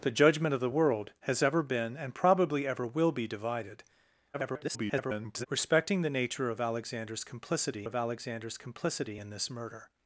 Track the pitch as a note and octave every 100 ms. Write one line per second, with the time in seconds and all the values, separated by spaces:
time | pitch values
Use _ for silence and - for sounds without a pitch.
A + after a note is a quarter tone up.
0 | C#3 A2+ D3 D#3 D#3+ C3+ B2 C#3 D#3+ A2
1 | G#2 _ - B2+ C#3 E3 C#3 B2 A2+ C#3
2 | C#3 - F3+ F#3 E3 D3 C#3 B2+ B2 C#3
3 | E3 C#3 A2+ G#2+ A2 A#2+ G2+ G#2 - _
4 | _ _ _ C#3+ C3 C3 C3 A#2+ G#2+ C#3+
5 | C3 G#2+ A2+ - - C#3 - D#3+ D#3+ G3
6 | D#3+ C3+ B2 - B2+ A2+ A#2 A#2 A2+ A#2+
7 | A2 A2+ - B2 - E3 - A2 G#2+ A#2+
8 | A#2 A#2 B2+ A2+ A2+ - B2+ - E3+ -
9 | A2 G#2 G#2 G#2 - A#2+ A2+ A2+ - _